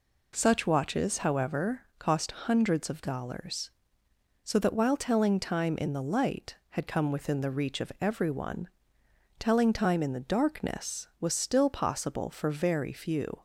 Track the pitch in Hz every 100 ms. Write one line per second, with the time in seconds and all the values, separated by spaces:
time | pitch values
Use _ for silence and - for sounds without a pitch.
0 | _ _ _ - 226 226 - 156 170 -
1 | 180 - 165 139 131 143 196 254 _ _
2 | - 156 - - - 233 214 160 - 156
3 | - 127 123 - - - - _ _ _
4 | _ _ _ _ - 214 208 220 240 285
5 | - 226 214 196 - 170 165 156 151 139
6 | 135 220 233 - - - _ - 156 165
7 | 151 143 - 143 139 135 139 - 120 -
8 | 190 233 170 135 - - 180 _ _ _
9 | _ _ _ _ 233 226 233 214 196 175
10 | 143 127 131 208 302 - - - - -
11 | - _ 165 - - 254 277 - 131 135
12 | 151 120 - - 156 147 175 160 131 131
13 | - 156 71 50